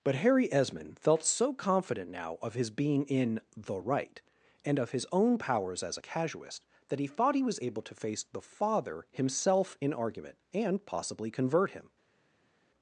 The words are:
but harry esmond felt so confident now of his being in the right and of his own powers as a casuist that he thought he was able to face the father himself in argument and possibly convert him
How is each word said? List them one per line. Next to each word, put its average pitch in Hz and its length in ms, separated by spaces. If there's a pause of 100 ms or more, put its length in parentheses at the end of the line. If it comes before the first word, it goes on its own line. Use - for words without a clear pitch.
but 139 120
harry 247 360
esmond 123 460
felt 160 260
so 269 300
confident 180 560
now 85 320
of 117 140
his 117 160
being 143 340
in 127 340 (160)
the 107 240
right 107 440 (420)
and 143 160
of 120 120
his 123 200
own 226 260
powers 98 460
as 85 140
a - 60
casuist 147 600 (280)
that 135 100
he 143 80
thought 254 280
he 269 80
was 226 180
able 110 220
to - 120
face 107 300
the - 160
father 156 720
himself 185 680
in 143 140
argument 95 420 (160)
and 196 320
possibly 104 460
convert 135 400
him - 200 (920)